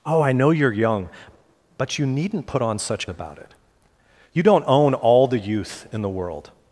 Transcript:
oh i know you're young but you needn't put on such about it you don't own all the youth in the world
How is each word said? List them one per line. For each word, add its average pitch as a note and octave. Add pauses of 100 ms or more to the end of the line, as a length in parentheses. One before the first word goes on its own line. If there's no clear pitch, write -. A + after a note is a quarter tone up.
oh D#3
i C#3
know C3
you're D3
young G#2+ (680)
but -
you D3+
needn't D3
put C3+
on A2
such -
about D#2+
it - (800)
you E3+
don't F3+
own C#3
all B2
the B2
youth G#2
in A2
the G2+
world F2+ (220)